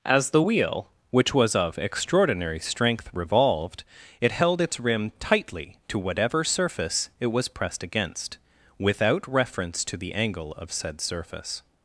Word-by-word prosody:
As 135 +1 +4
the 155 -1 +7
wheel, 160 - +1 0.2
which 125 +3 +4
was 120 -6 +4
of 85 -2 0
extraordinary 80 -2 +1
strength, 120 +5 0
revolved, 85 -2 +2 0.4
it 120 - +4
held 175 +1 +2
its 165 -5 0
rim 115 -3 0
tightly 215 -2 -1
to 110 - -2
whatever 115 - 0
surface 180 +1 0
it 120 -2 -1
was 125 +1 0
pressed - - -5
against, - - -4 0.4
without 100 +2 +2
reference 115 -10 -1
to - - -5
the 90 - -8
angle 95 -8 -3
of - - -14
said - - -5
surface. - - -6
115 Hz, 145 wpm, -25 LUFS, 95-135 Hz, 0.4 s, the